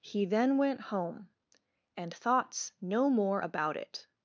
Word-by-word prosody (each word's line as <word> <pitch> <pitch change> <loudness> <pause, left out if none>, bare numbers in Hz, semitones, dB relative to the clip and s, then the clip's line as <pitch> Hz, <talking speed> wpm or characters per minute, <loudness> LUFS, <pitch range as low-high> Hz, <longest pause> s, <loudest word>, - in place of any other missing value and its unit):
He 205 -1 -2
then 240 +8 +3
went 275 -3 +1
home, 200 -1 -5 0.7
and 175 -1 -8
thoughts 245 +4 0
no 220 +9 +2
more 200 -6 +2
about 155 -4 -2
it. - - -10
210 Hz, 140 wpm, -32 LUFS, 180-250 Hz, 0.7 s, then